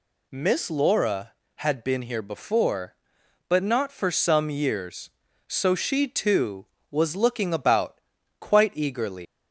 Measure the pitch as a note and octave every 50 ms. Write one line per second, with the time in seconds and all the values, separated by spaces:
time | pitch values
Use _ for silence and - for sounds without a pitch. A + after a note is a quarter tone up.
0 | _ _ _ _ _ _ - C3 C#3+ F3+ A#3+ E4 - - E3 C#3+ C#3+ E3+ G#3 G#3
1 | C3+ A2 G2+ F#2+ G#2 - _ _ _ _ _ - - D#3 C#3+ B2 _ C3 C3 B2+
2 | B2 A#2 B2 A2+ G2+ G2+ G#2 - - - G#3+ A#3 G#3 C#3+ G#2+ F#2+ F#2 F#2 _ _
3 | _ _ _ _ _ _ _ _ _ _ F3+ F#3 F#3+ G#3 A3+ B3+ C#4+ C4+ - -
4 | - F3+ E3 - - F3 D#3 D3+ D#3 D3+ D3 C#3+ D3 C3+ A2 G2 F#2 F2 - -
5 | - - _ _ _ _ _ _ _ _ - - - F#3 F#3 - - - C4+ C#4
6 | C#4+ C4 _ - - G#3 G3+ E3 B2+ G#2+ G2 F#2+ - _ _ _ _ _ - D3
7 | E3 D3+ D#3 F#3+ A3 A#3+ A#3 - G3+ F3 E3+ D3+ - C3 A#2 G#2+ F#2 - _ _
8 | _ _ _ _ _ _ _ _ - - G#3 G#3 G#3+ G#3 - D3+ D3+ C#3+ B2+ B2+
9 | A2+ G2+ F#2+ F#2 F2 _ _ _ _ _